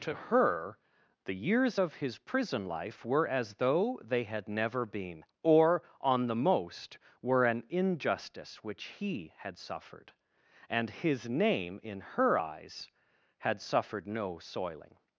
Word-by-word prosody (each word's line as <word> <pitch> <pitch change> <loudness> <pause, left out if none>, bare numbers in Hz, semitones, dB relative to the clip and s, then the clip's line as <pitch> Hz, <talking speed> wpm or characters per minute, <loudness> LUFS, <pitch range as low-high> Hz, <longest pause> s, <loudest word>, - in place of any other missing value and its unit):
To - - -4
her, - - +2 0.5
the 95 - -4
years 220 - +2
of 180 -6 +1
his 135 -6 -5
prison 210 - -2
life 90 +6 -7
were 145 +7 +2
as 120 -6 -2
though 175 - +2
they 120 +1 0
had 105 -2 -6
never 115 +4 -1
been, 90 -7 -9 0.2
or 160 +1 +7 0.2
on 130 -2 +3
the 115 - -1
most 120 - 0 0.2
were 125 0 +4
an 120 -1 +2
injustice 180 -4 -2
which 105 -2 -8
he 185 - -5
had - - -10
suffered, - - -12 0.6
and 115 -1 0
his 120 +3 -1
name 120 - +1
in 100 -3 -10
her - - +3
eyes 80 -1 -5 0.5
had - - -1
suffered - - -1
no 100 -4 -5
soiling. - - -8
120 Hz, 140 wpm, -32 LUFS, 105-160 Hz, 0.6 s, or